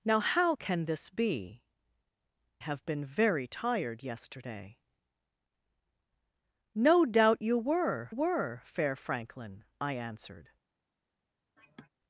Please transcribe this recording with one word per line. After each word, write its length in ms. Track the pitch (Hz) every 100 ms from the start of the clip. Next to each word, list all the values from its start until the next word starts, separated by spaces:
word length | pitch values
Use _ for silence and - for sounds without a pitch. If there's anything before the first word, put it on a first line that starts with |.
Now 160 | 214 220
how 360 | - 339 349
can 300 | 302 - 175
this 260 | 160 156 -
be? 520 | - 226 135 90 110 _ _ _ _ _ _ _ _ _ _
have 280 | - 143 -
been 180 | 147
very 440 | 139 143 220 160 127
tired 560 | - 240 233 127 113
yesterday.'' 760 | 127 117 - 131 123 107 95 113 _ _ _ _ _ _ _ _ _ _ _ _ _ _ _ _ _ _ _
No 300 | 214 262 349
doubt 360 | 294 220 220 226
you 160 | 214 240
were 540 | 226 339 302 131 120
were, 540 | 226 330 339 147 120
fair 320 | - - 147
franklin,' 680 | 135 - 127 113 - 110 98 _ _
I 120 | 143
answered. 580 | 127 117 107 - 95 - _ _ _ _ _ _ _ _ _ _ _ _ - - _